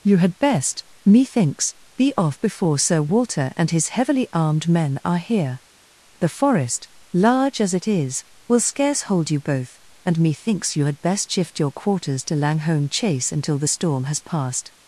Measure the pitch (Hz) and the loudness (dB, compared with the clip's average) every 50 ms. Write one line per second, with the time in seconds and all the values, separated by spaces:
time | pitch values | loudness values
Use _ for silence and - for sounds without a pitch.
0 | _ 202 202 180 180 185 170 _ 277 285 247 147 135 - - - - - - - | _ 4 4 4 4 2 0 _ 0 0 0 0 -2 -4 -6 -8 -14 -18 -20 0
1 | - 196 202 247 269 - - - 180 143 - - - - - - - - _ - | 4 6 6 6 6 4 2 2 2 2 0 -2 -6 -6 -6 -10 -20 -18 _ 0
2 | 254 285 - - 165 151 139 - - 208 - - 196 165 147 139 - - 180 156 | 0 2 2 0 0 0 -2 -2 -4 -4 -2 0 0 0 0 0 0 0 0 0
3 | 147 147 190 233 247 - - 156 135 131 - - 170 156 165 165 - - - 208 | 2 2 0 0 0 0 -2 -4 -4 -4 -2 -2 0 0 2 0 -2 -2 -2 -2
4 | 254 294 285 262 247 - - 165 160 156 151 156 156 170 170 170 160 139 135 143 | 0 0 0 -2 -2 -2 -2 0 0 2 0 0 2 2 2 2 2 0 -4 -4
5 | - 175 175 175 170 - 233 208 156 131 127 131 - _ _ _ _ _ _ _ | -2 -2 -2 -2 -2 -2 0 0 0 -2 -4 -8 -14 _ _ _ _ _ _ _
6 | _ - - - 180 156 - - 277 285 254 170 127 120 - - - - - - | _ -20 -4 -2 -2 -2 0 0 2 2 2 2 0 -2 -4 -8 -8 -14 -20 -20
7 | - - - 175 196 226 254 262 269 277 - - 214 185 185 185 - 220 208 175 | -14 -4 0 2 4 4 4 2 0 0 0 -2 -2 0 0 -2 -2 0 0 0
8 | 139 127 131 - - - - - - - 240 240 - - - - 277 285 285 - | 0 -2 -4 -8 -10 -12 -20 -20 -2 0 0 2 2 0 -2 0 0 0 0 -2
9 | - - 202 175 160 - 156 143 - - 143 131 123 - - - - - - - | -2 0 0 0 0 0 -2 -2 0 -2 -2 -2 -4 -8 -14 -20 -20 -20 -20 -8
10 | - 185 170 160 165 165 147 - - 233 214 165 - - - 156 143 147 143 - | -4 -2 0 2 2 2 0 -2 -2 -2 -2 -2 -2 -4 -2 0 0 0 -2 -2
11 | - 170 190 202 - - - 202 170 - - - 160 139 - - - 208 196 180 | -2 -2 -2 -2 -4 -4 -2 -2 -2 -4 -2 -2 -2 -2 -2 -4 -2 -2 -2 -2
12 | - 147 135 131 - - 165 147 147 147 156 156 151 165 165 147 143 139 - - | -2 -4 -6 -4 -4 -4 -2 0 0 0 0 0 0 0 0 0 0 -2 -2 -2
13 | - 208 151 127 - - 160 147 139 - 151 139 151 147 - - - 170 143 131 | -2 -2 -2 -2 -2 -4 -4 -4 -2 -2 -2 -2 -2 -2 -2 -2 -2 -2 0 -2
14 | 131 139 151 - - - - 156 135 127 123 - - - _ _ _ | -2 -4 -6 -6 -6 -6 -4 -4 -4 -4 -6 -8 -10 -12 _ _ _